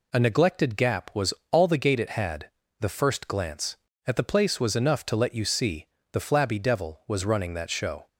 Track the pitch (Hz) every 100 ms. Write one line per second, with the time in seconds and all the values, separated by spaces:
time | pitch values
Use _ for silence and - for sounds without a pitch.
0 | _ 127 120 107 180 - 143 104 123 98
1 | - 104 92 - _ 156 180 160 143 127
2 | 107 - 92 76 - _ _ _ 104 -
3 | 139 - - 98 85 73 - - _ _
4 | - 123 131 208 208 - 117 117 135 147
5 | - 110 123 113 101 - 120 80 _ _
6 | _ - - 147 131 107 123 110 82 78
7 | - 101 98 107 87 85 82 - 95 76
8 | -